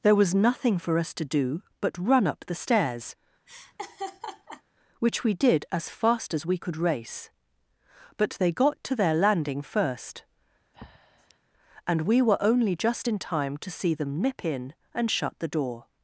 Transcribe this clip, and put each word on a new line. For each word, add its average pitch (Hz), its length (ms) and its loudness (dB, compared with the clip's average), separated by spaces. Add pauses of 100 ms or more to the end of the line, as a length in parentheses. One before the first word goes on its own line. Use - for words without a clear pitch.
There 208 120 6
was 196 180 4
nothing 214 460 2
for 165 180 0
us 165 160 -2
to - 120 -4
do 143 360 0 (180)
but - 180 -2
run 220 280 4
up - 220 -4
the 175 80 -4
stairs, 139 600 0 (1800)
which - 240 0
we 220 80 2
did 185 400 4
as 165 160 -4
fast - 460 0
as 156 120 -2
we 180 120 0
could 165 180 -6
race; 156 540 -4 (880)
but 208 140 0
they 175 200 2
got 269 320 2
to 262 120 -2
their 180 180 2
landing 156 480 2
first, - 640 -4 (1600)
and 165 160 0
we 226 180 2
were 226 180 4
only 220 380 2
just 233 320 -2
in 214 120 0
time 143 400 -2
to - 120 -10
see 165 240 0
them 143 260 -2
nip 262 220 -2
in 131 300 -4 (200)
and 233 160 -2
shut - 300 -2
the 160 140 -6
door. 127 320 -2 (180)